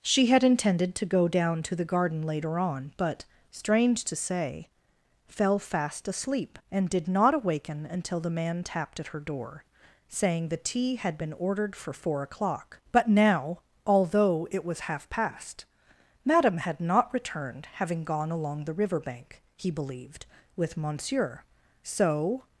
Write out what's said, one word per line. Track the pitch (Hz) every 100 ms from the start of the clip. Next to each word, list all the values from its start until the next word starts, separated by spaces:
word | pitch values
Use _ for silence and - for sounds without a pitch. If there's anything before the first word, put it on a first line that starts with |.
She | - - 240
had | 262
intended | 254 247 214 175 180
to | -
go | 180 185 175
down | 180 170 165
to | 156
the | 170
garden | 165 180 175 160
later | 156 156 156 165
on, | 185 135 143 -
but, | 175 - - _ _
strange | - - 220 240 233
to | -
say, | 156 - 180 151 - - _ _ _ _ _ _
fell | - 196 202
fast | - - 147 - -
asleep, | - - 269 170 - _
and | 196 185
did | 185 165
not | 185 233
awaken | 311 202 151 - 151
until | 151 180 - 170
the | 170
man | 165 165 170
tapped | 175 170 147 -
at | 156
her | 151
door, | 147 139 117 147 _ _ - _ _
saying | - 196 165 165
the | 165
tea | - 247 254
had | 247 190 156
been | 156
ordered | 156 180 196 208
for | - -
four | - 175 143
o'clock, | 139 - 202 143 - - _
but | 240 233
now, | 208 214 170 139 175 _ _
although | - 196 180 208 202 160 165
it | 190
was | 170 160
half | - 151 -
past, | - 208 - - - - _ _ _ _ _
madame | 262 330 262 170
had | 175 156
not | 170 202 -
returned, | 247 - 160 135 - -
having | - 175 165
gone | 160 156 156
along | 165 147 147
the | 151
river | 160 208 170
bank, | 139 123 - - _
he | _ 185
believed, | 156 135 127 123 - - - _
with | - 165
monsieur. | - 151 147 - 269 156 - _ _ _ _
So | - - 180 151 165 262 _ _